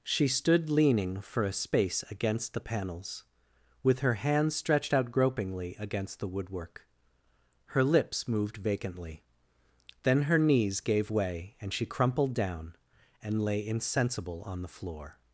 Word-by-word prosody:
She 150 - +2
stood 155 +5 +3
leaning 115 -11 +3
for 110 +3 -2
a 100 -1 -2
space 95 -1 +1
against 110 +1 -2
the - - -3
panels 95 -5 -6 0.6
with 130 -1 +4
her 125 -3 +2
hands 150 +5 +1
stretched 150 -2 +1
out 130 -3 +3
gropingly 100 -9 0
against 100 -2 -5
the 100 - -4
woodwork. 90 -2 -8 0.8
Her 130 - +3
lips 150 +5 +2
moved 110 -2 -2
vacantly, 90 -6 -5 0.8
then 135 +3 +4
her 165 +3 +4
knees 120 -11 +4
gave 105 -1 0
way 95 0 -3
and 100 -1 -6
she 115 - -1
crumpled 130 +2 +1
down 85 -7 -4 0.5
and 110 0 -2
lay 105 0 -1
insensible 115 -6 -1
on 90 -2 -7
the 90 - -8
floor. 75 -9 -12
105 Hz, 145 wpm, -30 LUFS, 95-130 Hz, 0.8 s, with